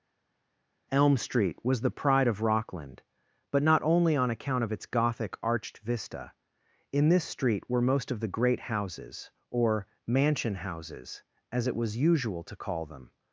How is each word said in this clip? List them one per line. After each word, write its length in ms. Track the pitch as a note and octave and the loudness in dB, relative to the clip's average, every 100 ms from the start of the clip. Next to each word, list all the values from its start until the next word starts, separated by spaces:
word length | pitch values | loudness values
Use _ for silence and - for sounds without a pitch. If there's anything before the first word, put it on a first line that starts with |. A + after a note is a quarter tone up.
| _ _ _ _ _ _ _ _ _ | _ _ _ _ _ _ _ _ _
Elm 280 | C#3 D3 C#3 | 4 6 4
Street 400 | - B2 F#2+ - | 2 0 0 0
was 200 | B2 B2+ | -2 0
the 80 | B2 | -2
pride 360 | - D3 C3+ B2 | 0 2 4 2
of 140 | G2+ | 2
Rockland, 640 | A2+ A2 - F2 C#2+ C2+ _ _ _ _ _ | 0 0 -2 -10 -10 -16 _ _ _ _ _
but 120 | C#3 | 0
not 200 | D3+ D#3 | 4 2
only 340 | D#3 E3+ E3+ D3 | 4 4 4 2
on 140 | B2 | 2
account 340 | A2+ - B2+ | 0 -2 -2
of 80 | A2 | 0
its 140 | G#2+ - | -4 -2
Gothic 500 | A#2 A#2 A2+ G#2+ - | 0 0 -2 -6 -4
arched 360 | A#2 A#2 - - | -2 -2 -4 -10
vista. 540 | G#2+ A#2+ - C#2 B1+ _ _ _ _ _ _ | -6 -4 -6 -12 -12 _ _ _ _ _ _
In 180 | C#3+ D3+ | 2 4
this 160 | F3 | 4
street 380 | - - B2+ G#2 - | 0 -2 0 0 0
were 140 | B2 | 0
most 280 | B2 C3+ - | 2 2 -2
of 100 | A2 | -4
the 60 | G#2+ | -4
great 340 | A2+ B2 A#2+ - | 0 0 0 -2
houses, 560 | A2 G2 - B1 - - _ _ | -2 -2 -6 -12 -14 -16 _ _
or 340 | B2 A#2 G#2+ F#2+ _ - | 0 2 2 -2 _ -2
"mansion 480 | B2+ D3 D3 A#2 | 2 2 0 -2
houses," 680 | F#2+ F#2 E2 D#2+ C#2 B1+ - _ _ _ | -4 -6 -8 -10 -12 -14 -18 _ _ _
as 140 | B2 A#2 | -4 -2
it 80 | |
was 240 | - A2+ A2 | -2 -4 0
usual 440 | D#3 E3 A#2+ F2 | 2 2 0 -6
to 140 | E2 - | -8 -10
call 300 | - E2 D#2 | -6 -4 -6
them. 240 | C#2 B1+ _ _ | -10 -16 _ _